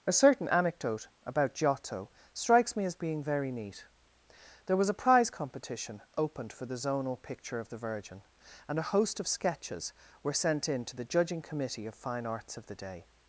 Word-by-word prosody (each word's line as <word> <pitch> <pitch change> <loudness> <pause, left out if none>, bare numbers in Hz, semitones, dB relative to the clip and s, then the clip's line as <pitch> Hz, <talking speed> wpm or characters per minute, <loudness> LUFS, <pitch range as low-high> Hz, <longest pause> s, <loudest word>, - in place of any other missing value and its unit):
A - - +4
certain 270 +8 +8
anecdote 170 -11 +1
about 135 +2 +1
Giotto 140 -3 -1 0.2
strikes 235 0 +6
me 205 -3 -1
as 175 -2 -3
being 160 -4 -3
very 140 -2 -1
neat. 105 -5 -9 0.8
There 185 0 +2
was 195 +1 +4
a 210 - +2
prize 250 +1 +7
competition 120 -6 -8 0.2
opened 145 -8 -3
for - - -10
the 130 0 -6
zonal 135 -1 -2
picture 120 - -7
of 115 - -9
the 115 - -10
Virgin, 105 -4 -7 0.4
and 150 +2 -3
a 160 - -2
host 205 +1 +3
of - - -3
sketches - - -2 0.3
were 145 - 0
sent 155 0 +2
in 125 -5 -2
to 125 - -8
the 125 - -6
judging 170 +5 +1
committee 130 -8 -5
of 110 - -9
fine 120 -1 -6
arts 115 -1 -6
of 115 - -14
the 105 - -10
day. 95 -3 -12
140 Hz, 190 wpm, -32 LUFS, 115-170 Hz, 0.8 s, certain